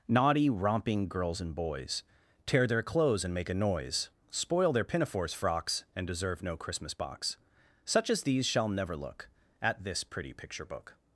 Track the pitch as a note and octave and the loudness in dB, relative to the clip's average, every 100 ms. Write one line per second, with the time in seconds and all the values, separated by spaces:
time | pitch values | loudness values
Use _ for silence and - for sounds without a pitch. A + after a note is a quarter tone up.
0 | - A#2 C3+ D3 D3 G#2 G2+ A2 A#2 G#2 | 4 4 6 6 4 4 2 2 2 0
1 | F#2 F#2 F2 E2+ E2+ D2+ E2 C#2 B1+ - | 0 0 0 0 -4 -2 -2 -4 -6 -8
2 | - _ _ _ - C3+ B2+ A2+ - E3 | -10 _ _ _ 0 2 4 2 2 2
3 | D#3 G#2 F2+ F2+ F2+ F#2 G#2 E2+ B1+ - | 4 2 0 -2 -2 0 2 0 -2 -4
4 | - _ _ - - F3 F3+ A#2+ G2 F3 | -6 _ _ -6 0 2 4 2 0 0
5 | D3+ G2+ E2+ - F#2+ E2 - - - - | 0 -2 -4 0 0 0 -2 -4 -6 -6
6 | F2+ F2 F#2+ F2 F#2 D#2+ - - D2+ - | -4 -2 -4 -4 -6 -6 -6 -8 -8 -8
7 | D2 - - - _ _ _ _ - A#3 | -8 -4 -6 -6 _ _ _ _ 2 2
8 | A3+ A3 C#3+ C3 B2+ B2+ A2 G2 F#2 D#2+ | 4 0 2 0 2 2 2 0 -2 -4
9 | C2+ - - _ _ _ A2 A2 G2 F2 | -8 -10 -18 _ _ _ -2 -2 -6 -6
10 | - - C#2+ - - - C2+ C2+ - - | -6 -8 -8 -12 -14 -12 -10 -12 -14 -20
11 | _ | _